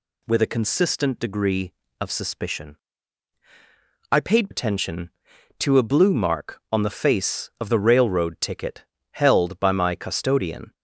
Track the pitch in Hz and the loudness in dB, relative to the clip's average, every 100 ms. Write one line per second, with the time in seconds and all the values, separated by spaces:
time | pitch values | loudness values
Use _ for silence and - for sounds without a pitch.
0 | _ _ - 113 107 120 110 - 180 - | _ _ -2 0 2 0 -2 -2 -2 0
1 | 139 123 110 104 101 95 92 _ _ _ | -2 -2 -4 0 0 0 -4 _ _ _
2 | 101 - 101 - - - 76 76 _ _ | -8 -6 -8 -6 -8 -8 -12 -18 _ _
3 | _ _ _ _ _ - _ _ _ _ | _ _ _ _ _ -20 _ _ _ _
4 | _ 151 - 226 202 - 117 101 - 87 | _ -2 2 0 0 -4 -4 -2 -4 -6
5 | 87 _ _ - _ _ 143 135 113 143 | -10 _ _ -20 _ _ 2 2 4 4
6 | 202 147 90 78 - - _ 110 104 - | 4 4 0 -2 -6 -18 _ -2 0 0
7 | 151 107 - - - _ 104 110 104 127 | 0 0 -2 -8 -12 _ -2 2 4 4
8 | 120 90 85 82 - 92 71 - _ _ | 4 2 -2 -4 -8 -6 -8 -8 _ _
9 | _ - 143 104 87 82 95 95 90 87 | _ 0 4 4 2 0 0 2 0 -2
10 | - - 135 135 87 80 101 _ | -6 -4 0 0 -2 -8 -14 _